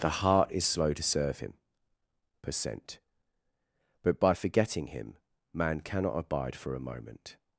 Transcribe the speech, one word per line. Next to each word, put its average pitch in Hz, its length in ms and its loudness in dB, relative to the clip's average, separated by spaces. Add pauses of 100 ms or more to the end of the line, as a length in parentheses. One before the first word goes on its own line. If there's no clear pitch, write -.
The 80 80 2
heart 95 420 4
is 90 140 0
slow 78 280 2
to 71 100 -4
serve 71 380 0
Him; - 160 -10 (840)
percent - 580 -6 (1000)
But 87 160 2
by 92 160 6
forgetting 87 580 0
Him 55 280 -12 (360)
man 80 260 0
cannot 92 380 -4
abide 71 360 -4
for 67 220 -8
a 65 60 -8
moment. 58 560 -14 (220)